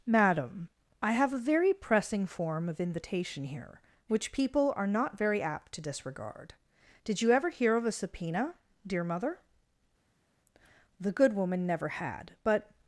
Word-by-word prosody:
"Madam, 190 - +4 0.3
I 210 - +1
have 270 +4 +4
a 275 - -2
very 315 +9 +4
pressing 215 - +1
form 165 -2 -4
of 165 -2 -6
invitation 175 -3 -4
here, 140 +1 -11 0.3
which 220 +1 0
people 280 +1 +2
are 200 0 -1
not 210 +1 0
very 210 0 +1
apt 155 -1 -5
to 175 - -8
disregard. 145 -2 -10 0.5
Did 215 -5 -1
you 230 +1 +6
ever 275 +8 +4
hear 235 -8 +3
of 235 +1 +2
a 225 - +2
subpoena, 195 - -4 0.3
dear 185 -3 -1
Mother?" 175 - -3 1.6
The 200 +2 -1
good 270 +1 +5
woman 185 -2 -1
never 170 -2 -1
had, - - -7
but 210 -1 +1
205 Hz, 155 wpm, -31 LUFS, 175-240 Hz, 1.6 s, you